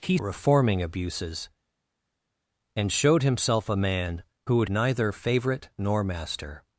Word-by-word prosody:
He 185 0 +1
reforming 125 -10 +3
abuses, 85 -1 -6 1.3
and 100 -2 -1
showed 145 - +5
himself 115 -5 +2
a 105 - 0
man 90 -3 -2 0.2
who 120 -2 +3
would 110 -3 +1
neither 115 +1 +1
favorite 125 +5 -1
nor 105 +1 0
master. 85 -4 -7
105 Hz, 125 wpm, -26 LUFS, 90-125 Hz, 1.3 s, showed